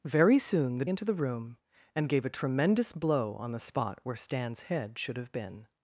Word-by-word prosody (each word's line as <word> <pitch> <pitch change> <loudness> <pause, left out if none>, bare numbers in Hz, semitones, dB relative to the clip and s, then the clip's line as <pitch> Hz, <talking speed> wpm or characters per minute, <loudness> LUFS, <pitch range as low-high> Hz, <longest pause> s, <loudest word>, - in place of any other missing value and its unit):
Very 165 - +7
soon 140 - +1
the 135 - 0
into 190 +3 -2
the 225 - +2
room, 120 - -4 0.4
and 155 -2 0
gave 135 -2 +2
a 130 - -4
tremendous 175 - +3
blow 150 - 0
on 120 +1 -7
the 115 - -5
spot - - -4
where 125 -2 -6
Stan's 120 -2 -5
head 120 - -4
should 130 - -3
have 125 0 -8
been. 105 -2 -9
135 Hz, 205 wpm, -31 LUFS, 120-160 Hz, 0.4 s, Very